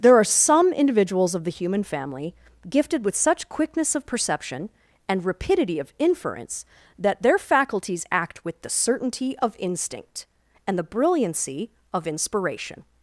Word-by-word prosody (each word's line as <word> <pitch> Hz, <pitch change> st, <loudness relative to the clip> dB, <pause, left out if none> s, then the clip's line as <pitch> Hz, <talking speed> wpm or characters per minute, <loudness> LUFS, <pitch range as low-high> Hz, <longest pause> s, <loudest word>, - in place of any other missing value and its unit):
There 245 Hz, +1 st, +10 dB
are 220 Hz, -, +8 dB
some 325 Hz, -, +6 dB
individuals 200 Hz, -, +2 dB
of 180 Hz, -, -4 dB
the 175 Hz, -, -3 dB
human 190 Hz, +4 st, -3 dB
family 145 Hz, -1 st, -8 dB, 0.3 s
gifted 295 Hz, -, 0 dB
with 200 Hz, -, 0 dB
such 325 Hz, +2 st, +2 dB
quickness 310 Hz, 0 st, -1 dB
of 300 Hz, -3 st, -5 dB
perception, 180 Hz, -4 st, -3 dB, 0.4 s
and 190 Hz, -2 st, -1 dB
rapidity 250 Hz, -, 0 dB
of 140 Hz, -2 st, -8 dB
inference, 345 Hz, +3 st, -2 dB, 0.3 s
that 200 Hz, -1 st, 0 dB
their 265 Hz, +10 st, +5 dB
faculties 205 Hz, -, 0 dB
act 170 Hz, -2 st, -2 dB
with 165 Hz, 0 st, -9 dB
the -, -, -11 dB
certainty 255 Hz, +2 st, 0 dB
of 240 Hz, -4 st, -1 dB
instinct, 185 Hz, -, -6 dB, 0.4 s
and 190 Hz, -2 st, -2 dB
the -, -, 0 dB
brilliancy 225 Hz, -, -1 dB, 0.2 s
of 180 Hz, -3 st, -4 dB
inspiration. 165 Hz, +5 st, -4 dB
205 Hz, 145 wpm, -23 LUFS, 175-280 Hz, 0.4 s, There